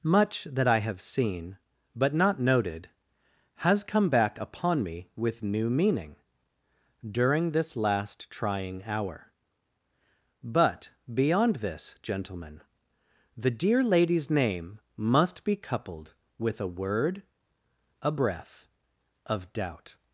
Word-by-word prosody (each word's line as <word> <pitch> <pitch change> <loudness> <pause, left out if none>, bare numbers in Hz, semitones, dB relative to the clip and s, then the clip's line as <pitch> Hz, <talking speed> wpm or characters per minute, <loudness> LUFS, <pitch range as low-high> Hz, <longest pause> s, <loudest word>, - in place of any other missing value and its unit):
Much 200 +6 +3
that 130 -1 +1
I 115 -2 +6
have 105 -3 -4
seen, 95 -5 -3 0.4
but 135 +2 +2
not 190 +5 +3
noted, 120 -10 +1 0.7
has 200 +4 +3
come 210 -2 +2
back 115 -6 +3
upon 175 -5 -1
me 85 -1 -8
with 115 0 -3
new 110 +3 -1
meaning, 125 - +1 0.9
during 140 +9 +2
this 160 -1 -1
last 100 -2 -1
trying 95 -3 -4
hour. 105 -6 -5 1.1
But, - - +2 0.2
beyond 180 - +4
this, 100 -8 -6
gentlemen, 90 -5 -7 0.7
the 130 +3 +1
dear 210 - +3
lady's 170 - +4
name 105 - 0 0.2
must 135 +11 +3
be 205 -1 +1
coupled 90 - -8 0.2
with 115 -2 -3
a 95 - -2
word, 105 - -2 0.8
a - - +1
breath, - - -3 0.6
of 95 -5 -4
doubt. - - -7
115 Hz, 115 wpm, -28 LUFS, 95-160 Hz, 1.1 s, I